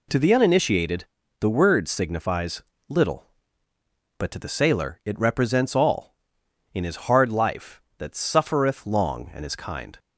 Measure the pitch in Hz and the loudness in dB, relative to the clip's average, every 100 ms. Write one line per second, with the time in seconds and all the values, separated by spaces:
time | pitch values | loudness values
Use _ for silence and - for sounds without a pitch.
0 | _ 139 156 240 208 180 - 95 82 90 | _ 0 4 6 6 4 2 0 0 -4
1 | - _ _ _ 107 117 196 143 82 - | -6 _ _ _ 0 4 4 4 0 -4
2 | 85 82 - 87 87 - _ _ _ 156 | -4 -4 -2 -2 -4 -8 _ _ _ 0
3 | 113 65 _ _ _ _ _ _ _ _ | 0 -2 _ _ _ _ _ _ _ _
4 | _ _ 90 - 143 - 139 110 69 82 | _ _ -6 -6 -10 -2 0 0 -2 -8
5 | - 104 113 - 120 127 127 131 147 - | -10 -2 -2 0 0 0 0 0 0 0
6 | - _ _ _ _ _ _ 95 87 80 | -8 _ _ _ _ _ _ -6 -6 -8
7 | - 127 127 110 110 - - - _ _ | 0 2 2 0 -2 -4 -16 -20 _ _
8 | - - - 160 - 147 135 131 101 107 | -12 -8 0 0 2 0 0 -2 -2 0
9 | 85 62 62 - 73 - - 73 58 - | 0 -2 -10 -12 -10 -10 -8 -8 -10 -18
10 | _ | _